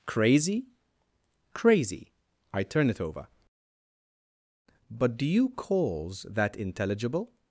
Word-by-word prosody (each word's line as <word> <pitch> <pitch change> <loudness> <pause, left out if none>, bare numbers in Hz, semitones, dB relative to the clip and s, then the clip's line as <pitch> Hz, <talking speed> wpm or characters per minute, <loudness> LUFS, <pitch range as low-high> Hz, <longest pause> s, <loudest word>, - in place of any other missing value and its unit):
"Crazy?" 150 - +3 0.9
"Crazy." 195 - +3 0.4
I 95 - -1
turn 150 +3 +2
it 110 - -3
over. 80 - -7 1.6
"But 115 +1 -1
do 140 - -1
you 230 - +3
calls 95 - -3
that 105 0 -1
intelligible?" 110 - -4
120 Hz, 95 wpm, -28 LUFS, -, 1.6 s, Crazy